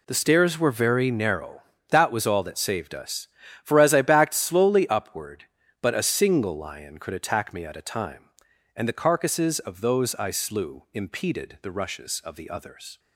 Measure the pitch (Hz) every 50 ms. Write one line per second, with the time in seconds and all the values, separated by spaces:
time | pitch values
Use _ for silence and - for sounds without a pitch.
0 | _ - 131 - - - 156 170 180 175 160 160 165 151 120 110 117 117 120 127
1 | 131 127 120 107 110 110 98 82 71 71 - - _ _ _ _ _ _ - 156
2 | 165 127 117 113 107 117 104 101 90 87 - - - - 101 87 78 - 78 69
3 | - - - - - _ _ _ - - - - _ - 147 151 151 143 147 139
4 | 131 156 156 151 156 - - - - - 165 180 190 196 208 196 185 - 110 107
5 | - - _ 80 76 71 71 _ - _ _ _ _ _ _ _ - 123 117 110
6 | 104 - - - 202 202 185 151 107 95 80 76 78 78 73 76 76 71 76 85
7 | - - 95 90 - - 113 107 104 - - 87 82 78 - 78 _ - - 117
8 | 104 78 65 - _ _ _ _ _ _ _ _ _ _ _ - 117 113 - -
9 | - 160 170 165 - 165 - - 165 160 151 - - - 90 90 101 120 127 127
10 | 127 120 - - 104 98 90 - - - 107 104 92 73 67 67 _ _ _ 113
11 | 98 90 - - - 180 139 - 69 - - _ - 101 87 101 95 87 - -
12 | - - - - _ 80 78 85 80 - 85 85 - - - - - - - _
13 | _ _ _